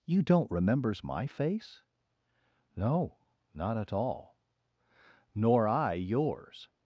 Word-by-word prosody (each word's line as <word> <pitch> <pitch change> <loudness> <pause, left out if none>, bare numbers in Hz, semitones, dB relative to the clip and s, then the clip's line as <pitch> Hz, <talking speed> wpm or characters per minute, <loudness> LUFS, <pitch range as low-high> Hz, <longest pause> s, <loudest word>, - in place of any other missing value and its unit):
"You 180 +3 +3
don't 175 -3 +4
remembers 105 +3 +1
my 130 - -4
face?" 165 +10 -4 0.9
"No, - - -1 0.4
not 115 +3 -3
at 105 - -6
all." - - -4 1.0
"Nor 115 +1 +5
I 110 - +2
yours. 115 - -3
115 Hz, 105 wpm, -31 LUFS, 105-150 Hz, 1.0 s, Nor